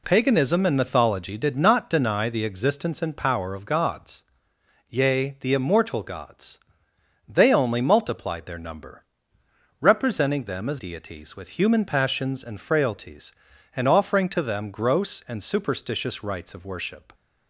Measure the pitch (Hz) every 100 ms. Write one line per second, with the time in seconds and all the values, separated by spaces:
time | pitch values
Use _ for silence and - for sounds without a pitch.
0 | - 196 233 214 131 175 190 135 127 127
1 | 117 98 90 107 147 127 180 240 - 160
2 | 117 104 113 113 110 92 123 139 170 156
3 | 160 147 139 120 92 95 104 151 151 82
4 | - - _ _ _ _ _ _ _ 117
5 | 135 131 135 135 127 135 131 214 220 117
6 | - 85 73 - - - _ _ _ _
7 | _ _ - 104 240 202 123 120 131 220
8 | 220 110 95 85 80 85 82 80 69 -
9 | _ _ _ _ _ _ _ _ 175 220
10 | 262 - 139 147 110 92 113 143 92 85
11 | - 80 78 - 92 - 208 226 202 143
12 | 131 - 135 135 120 104 - 156 131 101
13 | - 73 - _ _ - _ - 123 175
14 | 190 196 185 185 131 101 104 98 117 151
15 | 202 - - 110 - 202 196 123 - 117
16 | - - 104 92 - 90 92 90 - 76
17 | _ _ _ _